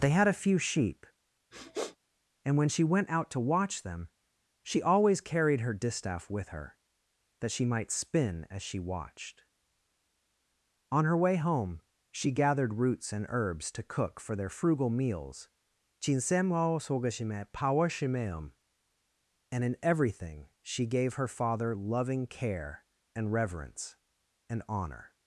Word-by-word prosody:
They 140 Hz, -, +6 dB
had 200 Hz, +7 st, +7 dB
a 200 Hz, -, +3 dB
few 195 Hz, -1 st, +5 dB
sheep, 155 Hz, -, 0 dB, 1.4 s
and 140 Hz, +1 st, +3 dB
when 150 Hz, 0 st, +5 dB
she 165 Hz, +3 st, +3 dB
went 190 Hz, +4 st, +3 dB
out 165 Hz, 0 st, 0 dB
to 125 Hz, +2 st, 0 dB
watch 190 Hz, +4 st, +2 dB
them, 85 Hz, -2 st, -9 dB, 0.5 s
she -, -, 0 dB
always 195 Hz, +2 st, +6 dB
carried 155 Hz, -3 st, +3 dB
her 115 Hz, 0 st, -1 dB
distaff 100 Hz, -5 st, -4 dB
with 100 Hz, -1 st, -5 dB
her 75 Hz, -5 st, -12 dB, 0.6 s
that 115 Hz, -, -2 dB
she 125 Hz, +4 st, 0 dB
might 115 Hz, -3 st, -1 dB
spin 100 Hz, -, 0 dB
as 100 Hz, 0 st, -9 dB
she 100 Hz, -, -5 dB
watched. 90 Hz, -5 st, -8 dB, 1.5 s
On 150 Hz, +4 st, +4 dB
her 170 Hz, +2 st, +4 dB
way 185 Hz, +2 st, +5 dB
home 150 Hz, -, 0 dB, 0.3 s
she 145 Hz, -, 0 dB
gathered 140 Hz, -4 st, +3 dB
roots 125 Hz, 0 st, 0 dB
and 105 Hz, -1 st, -4 dB
herbs 95 Hz, -10 st, -2 dB
to -, -, -7 dB
cook -, -, -3 dB
for 110 Hz, -, -5 dB
their 100 Hz, -1 st, -4 dB
frugal 150 Hz, -, +2 dB
meals; 115 Hz, -, -3 dB, 0.6 s
and 135 Hz, -3 st, +3 dB, 3.3 s
in 125 Hz, 0 st, -1 dB
everything 100 Hz, -, 0 dB
she 125 Hz, -2 st, -2 dB
gave 125 Hz, +1 st, +1 dB
her 135 Hz, -2 st, -1 dB
father 115 Hz, 0 st, -1 dB
loving 125 Hz, +6 st, -1 dB
care 95 Hz, -, -6 dB, 0.3 s
and 110 Hz, -1 st, -2 dB
reverence 90 Hz, -, -3 dB, 0.5 s
and 115 Hz, -4 st, -4 dB
honor. 95 Hz, -, -6 dB
120 Hz, 130 wpm, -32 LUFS, 100-145 Hz, 3.3 s, had